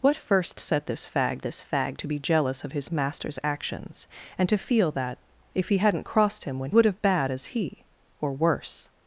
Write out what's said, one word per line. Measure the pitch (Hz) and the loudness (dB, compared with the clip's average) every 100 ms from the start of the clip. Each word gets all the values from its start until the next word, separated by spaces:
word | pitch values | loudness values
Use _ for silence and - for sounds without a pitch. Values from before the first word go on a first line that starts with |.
What | 269 294 | 2 0
first | - 196 175 - | 0 2 2 -4
set | - 151 - | -2 -2 0
this | - | -6
fag | - 147 127 131 | -2 0 0 -2
this | 120 - | -6 -8
fag | - 143 135 135 | -4 -2 -2 -4
to | 147 | -4
be | 147 | -4
jealous | 143 160 135 131 | 2 2 2 -2
of | 156 | -6
his | 147 - | -6 -2
master's | 160 139 - - - | -2 -2 -4 -6 -4
actions, | 147 147 - - - - - - - - | -4 -4 -6 -8 -8 -12 -12 -18 -14 0
and | 185 | 2
to | 208 | 2
feel | - 233 170 | 2 2 4
that, | 139 127 123 _ _ _ 190 | 0 -4 -6 _ _ _ -4
if | - | 2
he | 196 | 4
hadn't | 208 175 - | 4 2 0
crossed | 220 208 - | 2 2 0
him | - 131 | -6 -4
when | 135 | 2
would | 208 220 | 4 4
have | |
bad | 185 202 180 135 | 2 2 2 0
as | 131 - | -2 -4
he, | 233 175 - _ _ _ _ | -4 -4 -6 _ _ _ _
or | 143 | -4
worse? | 135 165 135 - - - _ | 2 2 2 -2 -10 -12 _